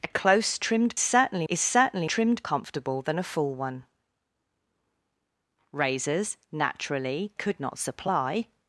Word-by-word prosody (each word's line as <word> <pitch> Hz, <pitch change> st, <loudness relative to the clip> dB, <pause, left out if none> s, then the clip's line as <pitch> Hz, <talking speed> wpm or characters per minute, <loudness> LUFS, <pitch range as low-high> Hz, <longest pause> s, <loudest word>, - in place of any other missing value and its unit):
A -, -, -2 dB
close 195 Hz, +6 st, +4 dB
trimmed 225 Hz, 0 st, +1 dB
certainly 195 Hz, -10 st, +4 dB
is 175 Hz, -2 st, 0 dB
certainly 225 Hz, -10 st, +4 dB
trimmed 225 Hz, +8 st, +1 dB
comfortable 135 Hz, -2 st, -4 dB
than 155 Hz, +5 st, -2 dB
a -, -, -1 dB
full 145 Hz, -6 st, -3 dB
one. 130 Hz, -1 st, -7 dB, 1.9 s
Razors, 145 Hz, +9 st, -1 dB
naturally, 145 Hz, +4 st, -3 dB
could 205 Hz, 0 st, -4 dB
not -, -, -7 dB
supply. 190 Hz, -, -2 dB
170 Hz, 115 wpm, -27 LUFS, 140-210 Hz, 1.9 s, close